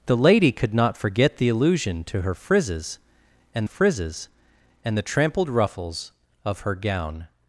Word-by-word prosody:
The 125 - +3
lady 165 - +7
could 120 -2 -3
not 115 -2 +2
forget 120 +7 +2
the 125 -2 +2
allusion 115 - +1
to 95 +1 -5
her 95 0 -3
frizzes 155 - -1 0.5
and 115 -2 -3
frizzes 105 - -1 0.5
and 115 -2 -2
the 105 - 0
trampled 155 - 0
ruffles 95 -8 -3 0.3
of 100 -2 -4
her 100 - -3
gown. 85 -5 -5
110 Hz, 150 wpm, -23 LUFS, 95-140 Hz, 0.5 s, lady